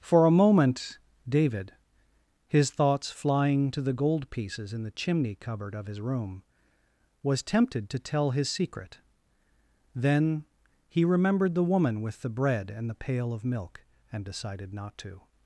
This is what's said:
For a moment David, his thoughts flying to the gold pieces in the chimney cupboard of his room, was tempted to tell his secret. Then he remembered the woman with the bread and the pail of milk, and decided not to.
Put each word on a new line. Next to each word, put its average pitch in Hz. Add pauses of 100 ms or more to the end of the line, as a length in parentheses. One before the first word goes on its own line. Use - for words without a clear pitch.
For 165
a 165
moment 175 (320)
David, 117 (760)
his 147
thoughts 143
flying 139
to 147
the 131
gold 143
pieces 104
in 113
the 110
chimney 147
cupboard 104
of 107
his 104
room, 107 (800)
was 139
tempted 208
to 131
tell 147
his 139
secret. - (960)
Then 151 (440)
he 170
remembered 185
the 175
woman 170
with 110
the 131
bread 113
and 113
the 110
pail 123
of 113
milk, 120 (300)
and 101
decided 98
not 101
to. 92 (240)